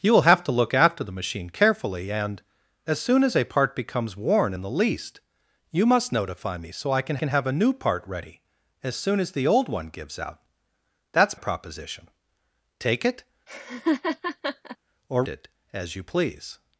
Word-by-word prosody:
You 205 - +4
will - - +8
have 175 +2 +8
to - - 0
look 120 -2 +1
after 170 -3 +5
the 100 - -11
machine 95 -1 -6
carefully, 100 - +2
and, 105 -2 -3 0.5
as 155 -2 0
soon 260 +2 +4
as 265 -3 +2
a - - +4
part 135 -1 +1
becomes 115 -4 -4
worn 100 -1 +2
in 95 0 -7
the 95 - -7
least 210 - -1 0.5
you 185 +6 +2
must 250 0 +4
notify 95 -1 -3
me, 85 -1 -13
so 140 +8 -4
I 135 0 +2
can 145 +2 -4
can 140 +2 -2
have 140 -1 +1
a 130 - 0
new 220 - +3
part 265 - -2
ready - - -10 0.4
as - - -4
soon 200 0 0
as 185 - -1
the 135 0 -1
old 255 +7 +4
one 80 -2 -5
gives - - -12
out. - - -9 0.7
That's - - +4
proposition. - - -8 0.7
Take 120 - 0
it, 245 0 0 1.8
or 125 -2 +1
it, - - -11 0.2
as 90 -4 -7
you 95 - -9
please." 175 - -4
135 Hz, 180 wpm, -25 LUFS, -, 1.8 s, will